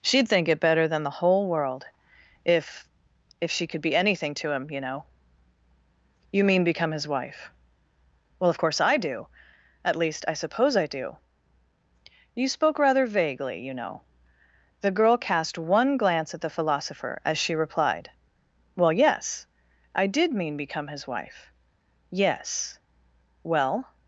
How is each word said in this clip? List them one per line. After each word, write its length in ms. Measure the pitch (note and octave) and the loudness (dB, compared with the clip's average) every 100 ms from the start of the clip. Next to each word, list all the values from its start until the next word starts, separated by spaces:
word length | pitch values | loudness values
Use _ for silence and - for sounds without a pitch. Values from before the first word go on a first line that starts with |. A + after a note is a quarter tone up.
"She'd 240 | - C4 A#3+ | 4 2 4
think 200 | G3 E3 | 2 2
it 120 | D#3+ | 2
better 280 | E3 D#3+ D#3+ | 4 4 2
than 160 | D#3 | 0
the 160 | D3 - | -2 0
whole 280 | F3 F#3+ G3 | 2 2 2
world 380 | D#3+ C#3 C3 - _ _ - _ _ | -2 -2 -6 -12 _ _ -20 _ _
if 440 | - E3+ - - - _ _ _ _ _ | 0 0 0 -18 -20 _ _ _ _ _
if 120 | E3+ | -6
she 160 | - E3+ | -4 -4
could 140 | D#3+ | -4
be 140 | D#3+ | 0
anything 380 | D3 G3+ F#3 D3 | 2 0 -2 -6
to 180 | D3 D#3 | -6 -4
him, 200 | C#3+ D3 | -4 -6
you 100 | C#3 | -8
know." 240 | C3 C3+ - _ _ _ _ _ _ _ _ _ _ _ _ | -6 -8 -12 _ _ _ _ _ _ _ _ _ _ _ _
"You 120 | G3 | 2
mean 200 | G3+ F#3 | 4 4
become 280 | F3 E3 E3 | 2 0 -2
his 160 | D#3 D3 | -4 -4
wife?" 440 | C#3 C3 - - _ _ _ _ _ _ _ _ _ | -4 -6 -14 -20 _ _ _ _ _ _ _ _ _
"Well, 100 | F3+ | 0
of 80 | |
course 240 | D#3+ D#3+ C#3+ | 2 -2 2
I 160 | F3 | 2
do 320 | C#4+ E3+ A2+ - - - _ _ _ | 2 -2 -6 -12 -20 -20 _ _ _
at 140 | - E3 | -4 0
least, 260 | D#3+ D3+ | -2 -2
I 100 | - | -6
suppose 420 | D#3 D#3 - C4+ A3+ | -4 -6 0 2 2
I 100 | D3+ | 0
do." 300 | C#3 F#2 - _ _ _ _ _ _ _ _ - _ _ | -6 -10 -12 _ _ _ _ _ _ _ _ -20 _ _
"You 140 | - C4 | -4 -4
spoke 320 | - D#4 D4+ | 2 2 4
rather 260 | C#4+ C4 | 4 4
vaguely, 540 | B3 G3+ D#3+ B2+ C3+ F2+ | 2 2 0 -2 -6 -6
you 140 | C3 | -8
know." 300 | C3 F#2 - _ _ _ _ _ _ _ _ | -8 -8 -10 _ _ _ _ _ _ _ _
The 120 | G3+ | -2
girl 260 | F#3+ A3 A#3+ | 4 4 4
cast 400 | - E3+ D#3+ - | 2 0 0 -6
one 400 | D#3+ G3+ C4+ C4+ | 2 2 4 2
glance 360 | G3+ E3 D#3 | 2 2 -2
at 60 | D#3+ | -6
the 160 | D#3+ | -6
philosopher 640 | - D#3 C#3+ - C#3+ B2+ - | -2 0 0 -2 -8 -8 -4
as 120 | - D#3 | -2 -2
she 180 | - | -2
replied: 540 | D#3+ D#3 - C#3+ E2 - _ _ _ _ _ _ - | -2 -2 0 0 0 -8 _ _ _ _ _ _ 2
"Well, 160 | E3 | 2
yes; 540 | E3+ - - - - - _ _ _ _ | 6 4 2 -8 -12 -16 _ _ _ _
I 140 | - G3 | -2 0
did 240 | A#3 E4+ | 2 0
mean 240 | A3+ D#3+ | 0 -4
become 320 | D3 C#3 D#3 D3 | -6 -6 -8 -8
his 200 | D3 - | -10 -8
wife." 440 | A2+ C2 - - _ _ _ _ _ _ | -8 -8 -18 -20 _ _ _ _ _ _
"Yes. 680 | F#3 F#3+ B2 - - - - _ _ _ _ _ _ | 0 0 0 -6 -8 -8 -12 _ _ _ _ _ _
Well?" 500 | E3 D#3+ C3+ G3+ - _ | -2 0 0 -2 -6 _